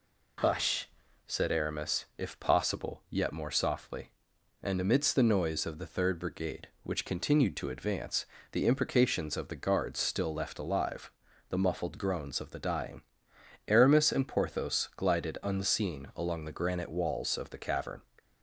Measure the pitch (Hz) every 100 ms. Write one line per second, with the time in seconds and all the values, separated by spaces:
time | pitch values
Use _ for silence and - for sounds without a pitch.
0 | _ _ _ - 107 - - - - -
1 | _ _ - - 85 82 78 76 73 -
2 | - - - - - 85 - - 80 -
3 | _ 92 78 78 76 - 82 73 - -
4 | - _ _ _ _ _ 98 92 95 131
5 | 143 - 120 101 82 78 - 78 85 -
6 | 92 85 87 - 80 - - _ - -
7 | - 90 - 151 107 - 67 64 104 92
8 | 58 - - - - 87 90 139 - 123
9 | 127 - 78 90 76 78 - 95 62 76
10 | - - 85 78 76 - 73 95 - -
11 | - _ _ _ _ 92 95 87 90 -
12 | 98 87 71 - 80 78 90 82 64 -
13 | _ _ _ - - - - 107 131 151
14 | 147 131 131 - 92 - 71 - - -
15 | 95 85 80 - 101 98 98 - 98 71
16 | 69 - 87 85 78 78 90 90 - 85
17 | 82 62 - - 69 - - 71 67 50
18 | _ _ _ _